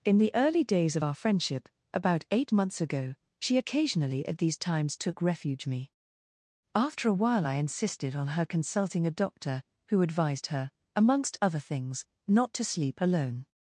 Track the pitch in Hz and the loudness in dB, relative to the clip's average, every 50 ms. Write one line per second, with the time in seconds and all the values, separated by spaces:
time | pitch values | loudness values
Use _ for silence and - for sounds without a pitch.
0 | _ 208 202 202 214 208 - 233 262 311 320 349 285 - 202 180 165 160 147 160 | _ 4 4 6 4 4 4 2 2 4 4 2 2 2 2 2 2 2 2 0
1 | 147 147 147 - - 220 202 180 - - 139 131 _ - _ _ _ _ - 190 | 0 -2 -2 -2 0 0 2 2 0 -2 -4 -6 _ -12 _ _ _ _ -6 -2
2 | 180 185 175 156 - _ 202 233 285 - 220 202 190 185 - - 170 147 - 135 | 0 2 0 0 0 _ 0 0 0 2 2 2 2 0 -2 -4 -4 -2 -2 -4
3 | 131 131 131 _ _ _ _ _ - - 247 254 - - - 294 311 269 - 170 | -4 -6 -8 _ _ _ _ _ -4 0 0 0 0 0 -2 0 0 0 0 0
4 | 147 131 131 131 147 - 165 - 175 160 151 - - 180 165 156 151 147 - - | 0 0 -2 -4 -4 -4 -2 0 0 0 0 -2 -4 -2 0 0 0 -2 -4 -4
5 | - 185 165 - 175 175 170 - - 147 135 131 - 135 131 127 131 _ _ _ | -6 -6 -4 0 0 0 0 0 -4 -6 -4 -4 -4 -4 -4 -4 -6 _ _ _
6 | _ _ _ _ _ _ _ _ _ _ _ _ _ _ _ 208 247 302 - - | _ _ _ _ _ _ _ _ _ _ _ _ _ _ _ 0 0 0 -2 -2
7 | - 233 202 180 220 240 240 214 160 135 135 143 147 147 - - 220 208 - - | -2 0 0 2 2 2 2 2 0 0 0 -2 -2 -4 -2 -4 -4 -4 -4 -4
8 | - 135 135 143 139 139 147 170 165 - - 165 156 - - 208 196 180 - 175 | -6 -4 -2 -4 -4 -2 0 -2 -2 0 0 -2 -2 0 -2 -2 -2 0 0 0
9 | 165 165 160 - 202 190 _ _ - 147 131 131 - _ _ _ _ _ 214 190 | 0 0 0 0 -2 -4 _ _ -6 -4 -4 -4 -8 _ _ _ _ _ 2 2
10 | 180 165 160 175 165 147 139 139 - - 151 135 131 139 _ _ _ _ _ 208 | 2 2 2 0 0 0 0 -4 -4 -4 -4 -4 -4 -6 _ _ _ _ _ 4
11 | 214 226 269 277 269 - - - 208 190 160 151 - - 151 135 127 131 131 - | 4 4 4 2 0 -4 -2 0 0 0 0 -2 -4 -4 -6 -4 -4 -6 -8 -8
12 | - _ _ _ _ - 202 226 247 233 - - 233 - - 180 147 135 - - | -12 _ _ _ _ 2 2 2 2 0 -4 -6 -6 -4 -2 -2 -2 -2 0 0
13 | 180 180 180 165 139 127 120 123 135 _ _ _ _ | 0 2 2 2 0 -2 -4 -8 -10 _ _ _ _